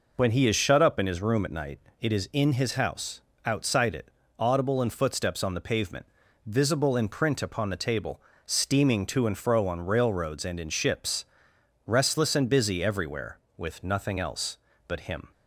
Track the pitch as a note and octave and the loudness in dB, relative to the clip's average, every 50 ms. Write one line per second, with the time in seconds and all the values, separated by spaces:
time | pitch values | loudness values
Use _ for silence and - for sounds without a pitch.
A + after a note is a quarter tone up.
0 | _ _ _ - B2+ A#2 A2 C#3 C3+ A2+ G2 - - - C#3 D3 E3 D3 - - | _ _ _ 0 2 2 4 4 4 4 4 2 4 6 6 6 6 4 4 2
1 | G2 F#2+ F2+ E2+ G2+ A2 A#2 A2 F#2 - D2+ D#2+ D2+ C#2+ C#2 - _ - _ _ | -2 -2 -2 -2 0 0 0 0 0 -2 -4 -6 -8 -8 -10 -14 _ -20 _ _
2 | - A#2 G#2+ G2+ F#2+ - - C#3+ C#3+ D3 C3+ A#2+ C3+ A#2+ - C3 B2 F2 - - | -2 0 0 0 -2 -2 -2 0 2 2 2 0 0 -2 0 -2 -2 -2 -2 -6
3 | - - - - _ _ _ _ _ B2 A2 F#2 - - - C#3 A#2+ A2 E2 - | -10 -10 -12 -14 _ _ _ _ _ -4 -4 -2 -4 0 2 2 2 2 -2 -6
4 | - _ _ _ _ _ _ - A2+ A#2+ C3 C3+ C3 C3+ C3+ C3 B2 A2+ - - | -14 _ _ _ _ _ _ 0 2 2 2 2 2 0 0 0 0 -2 0 0
5 | C3+ B2 - - - F#2+ F2 - - F#2+ F2+ E2+ - - A#2 A2 G#2+ - - B1+ | 0 0 0 0 -2 -2 -2 -2 -4 -4 -4 -4 -4 -2 -2 -2 -2 -4 -8 -14
6 | - _ _ _ _ _ _ _ _ A2 G#2 B2+ C#3+ C#3 E3 C#3+ C#3 C#3+ B2 B2 | -14 _ _ _ _ _ _ _ _ -2 0 0 2 2 2 2 2 2 2 2
7 | A2 G2 - - D#3 D#3 C3 - G#2+ F2+ - - A2 G2 F#2 - - B2+ A#2 G#2+ | 0 -2 0 0 2 2 2 0 -4 -6 -4 -4 -4 -4 -4 -4 -2 -2 -2 -2
8 | F2 D#2 C2+ - _ _ _ _ _ - - - - - C3+ C#3 C#3+ C#3 A#2+ G#2 | -2 -6 -10 -10 _ _ _ _ _ -4 -2 -2 0 2 4 4 6 4 4 2
9 | F#2+ - - C3+ A#2+ A2 G2 - - B2 A#2 A2+ G2+ F#2 F2 E2+ F2 F2+ G#2 A#2+ | 0 0 0 0 0 0 -2 -2 0 2 2 2 2 0 -4 -4 -2 0 2 2
10 | A#2+ A#2 G2+ F2 E2 D#2 D#2 D2+ - F2+ F2 E2+ E2 D#2 - - - C#3 F2+ - | 2 2 0 -2 -4 -4 -6 -6 -6 -6 -6 -6 -6 -6 -6 -2 0 0 -2 0
11 | - - - - - _ _ _ _ _ _ _ _ _ _ _ _ - G#2+ B2+ | -4 -6 -6 -6 -8 _ _ _ _ _ _ _ _ _ _ _ _ 0 2 2
12 | C#3 - - D#3 D#3 - - D3+ C3+ A2 C3+ C#3 A2 G#2 F#2+ F2 E2 G#2+ G#2 G2 | 2 2 2 0 0 0 2 0 2 4 2 2 2 2 0 0 0 0 0 -2
13 | E2+ C#2+ D2 C#2+ A#1 A1+ - _ _ _ _ - E2 E2 - - - F2+ G2+ G2 | -4 -4 -6 -8 -8 -10 -14 _ _ _ _ -8 -8 -8 -8 -8 -4 -2 -2 -2
14 | - G#2 G2 F#2 F2+ D2 - - - - - _ _ _ _ _ _ - F2 E2 | -2 -4 -4 -4 -4 -6 -4 -6 -6 -6 -8 _ _ _ _ _ _ -8 -6 -6
15 | - - E2+ - - - _ _ _ | -6 -8 -8 -8 -10 -16 _ _ _